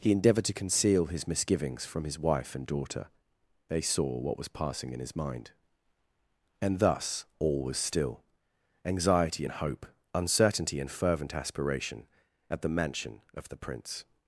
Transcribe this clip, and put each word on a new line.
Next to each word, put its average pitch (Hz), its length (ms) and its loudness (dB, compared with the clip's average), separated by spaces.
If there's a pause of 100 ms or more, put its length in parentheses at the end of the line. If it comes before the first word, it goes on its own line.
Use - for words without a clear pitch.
He 107 100 4
endeavoured 104 340 6
to - 160 -2
conceal 95 440 4
his 78 220 -6
misgivings 73 580 0
from 80 200 -4
his 76 120 -6
wife 76 380 0
and 67 100 -4
daughter: - 460 -4 (580)
they 80 120 0
saw 67 360 0
what 64 180 -2
was - 120 -10
passing 69 460 -6
in 62 60 -6
his 64 160 -10
mind; 64 360 -6 (1080)
and 98 200 0
thus - 460 2 (120)
all 73 240 2
was 65 160 -4
still 67 460 -2 (600)
anxiety 87 600 2
and 67 80 -2
hope, - 360 -4 (280)
uncertainty 90 640 2
and 69 100 -4
fervent 78 460 0
aspiration, 69 720 -4 (420)
at 82 120 -4
the 80 80 0
mansion 73 540 -2 (120)
of - 140 -12
the - 80 -12
Prince. - 480 -10 (220)